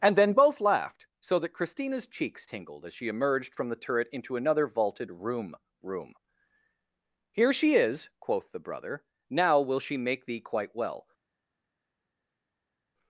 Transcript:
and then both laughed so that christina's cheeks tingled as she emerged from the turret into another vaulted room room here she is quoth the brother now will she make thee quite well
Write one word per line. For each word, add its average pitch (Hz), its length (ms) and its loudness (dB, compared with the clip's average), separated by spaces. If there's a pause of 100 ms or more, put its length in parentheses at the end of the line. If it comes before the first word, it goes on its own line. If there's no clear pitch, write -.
and 202 140 6
then 202 180 6
both 285 260 6
laughed 190 460 0 (140)
so - 200 0
that 160 140 -6
christina's 262 540 -6
cheeks - 400 -8
tingled 80 400 -12
as 85 80 -12
she 117 160 -6
emerged 131 460 -2
from 123 140 -6
the 117 60 -4
turret 120 380 -2
into 123 240 -8
another 151 300 0
vaulted 104 440 -2
room 98 460 -6 (240)
room 87 320 -8 (1160)
here 240 200 4
she 302 220 2
is 143 380 2 (100)
quoth - 320 -4
the 90 60 -10
brother 80 460 -10 (240)
now 151 320 4
will 131 180 0
she - 160 -6
make 127 300 -4
thee 117 160 -6
quite 104 340 -4
well 104 320 -6 (2000)